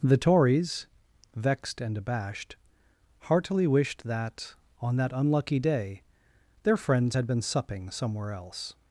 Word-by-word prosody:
The 135 Hz, 0 st, +7 dB
Tories, 165 Hz, 0 st, +4 dB, 0.5 s
vexed 135 Hz, +4 st, -2 dB
and 115 Hz, -3 st, -4 dB
abashed, 105 Hz, -1 st, -6 dB, 0.6 s
heartily 180 Hz, +2 st, +2 dB
wished 140 Hz, -2 st, +2 dB
that, 115 Hz, -1 st, -6 dB, 0.3 s
on 120 Hz, +1 st, -1 dB
that 130 Hz, 0 st, 0 dB
unlucky 145 Hz, +1 st, +2 dB
day, 115 Hz, -10 st, -1 dB, 0.6 s
their 220 Hz, +1 st, +5 dB
friends 125 Hz, -, +2 dB
had 130 Hz, -2 st, 0 dB
been 120 Hz, -1 st, 0 dB
supping 95 Hz, -3 st, -3 dB
somewhere 105 Hz, -1 st, -5 dB
else. 90 Hz, -3 st, -9 dB
125 Hz, 130 wpm, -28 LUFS, 110-145 Hz, 0.6 s, The